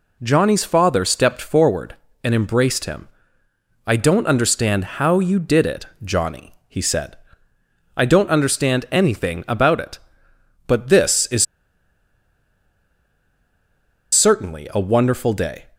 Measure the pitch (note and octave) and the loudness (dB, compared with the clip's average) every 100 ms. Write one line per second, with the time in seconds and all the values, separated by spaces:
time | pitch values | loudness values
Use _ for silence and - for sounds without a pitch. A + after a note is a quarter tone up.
0 | _ _ A#2 D3 G#3 G#3 - E3 F3+ A2 | _ _ 0 2 4 2 2 2 2 2
1 | F#2 - B2+ - - D3+ D#3 F2+ A#1 - | -2 0 0 0 0 2 4 0 -8 -18
2 | _ _ A#2+ A#2 G2+ A#2 B2+ - - D2 | _ _ -2 -2 0 2 0 -2 -8 -12
3 | - _ _ _ _ _ _ _ - A#2 | -14 _ _ _ _ _ _ _ -4 0
4 | D3 G3+ - C3 A#2 - A2 G2+ F#2 - | 2 2 2 0 0 0 0 0 -4 -4
5 | D3 F#3 F3+ G3 D#3 D#3 E2+ - - _ | 0 0 0 -2 2 2 2 -4 -14 _
6 | G2 F#2 E2 C#2 - - _ G2 - E2 | -4 -2 -2 -8 -20 -20 _ -6 -4 -4
7 | C#2 - _ _ _ _ _ _ _ - | -6 -18 _ _ _ _ _ _ _ -4
8 | B2+ F3+ G3 D#3 C#3 - C3+ B2+ - E3+ | 2 2 4 0 0 -2 0 -2 -2 0
9 | F3+ G2+ F2+ E2+ - A2+ C#3 E3 - - | 0 0 -4 -6 -6 0 2 2 -6 -16
10 | _ _ _ _ _ _ - A#2 B2 F#3+ | _ _ _ _ _ _ -2 -2 4 2
11 | - - - A#2 - _ _ _ _ _ | 4 -2 -2 -2 -4 _ _ _ _ _
12 | _ _ _ _ _ _ _ _ _ _ | _ _ _ _ _ _ _ _ _ _
13 | _ _ _ _ _ _ _ _ _ _ | _ _ _ _ _ _ _ _ _ _
14 | _ - G#3 G#3+ F#2 D#2 D2 G#2 F#2+ A#2 | _ 2 2 2 -4 -12 -6 -4 0 2
15 | B2 B2 B2 G2 E2 B1 - | 2 0 -2 -2 -6 -8 -20